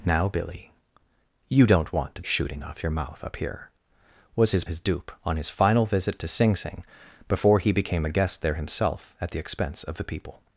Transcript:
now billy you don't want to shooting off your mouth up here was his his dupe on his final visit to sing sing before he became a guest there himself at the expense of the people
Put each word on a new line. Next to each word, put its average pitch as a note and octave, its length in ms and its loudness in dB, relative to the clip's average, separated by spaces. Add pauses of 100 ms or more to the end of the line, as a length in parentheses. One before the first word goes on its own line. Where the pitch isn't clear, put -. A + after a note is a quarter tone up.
now E2+ 220 2
billy E2+ 440 -6 (760)
you C3 200 6
don't F2 260 4
want D2 220 -4
to - 80 -12
shooting D2 400 -4
off - 180 -12
your D#2+ 100 -2
mouth - 340 -6
up - 100 -10
here - 360 -8 (680)
was A2+ 140 4
his F2+ 120 2
his E2 160 -6
dupe - 320 -4 (140)
on E2 120 -2
his D2+ 120 -4
final A2 380 4
visit G2 320 -2
to - 80 -4
sing A2 280 4
sing - 300 -8 (420)
before G#2 320 6
he G2+ 140 2
became F2+ 320 0
a D#2+ 80 -4
guest F#2+ 300 0
there D2+ 120 0
himself D#2+ 640 -4
at F2+ 100 -4
the D#2+ 80 -6
expense - 460 -4
of - 140 -8
the - 60 -6
people - 380 -10 (140)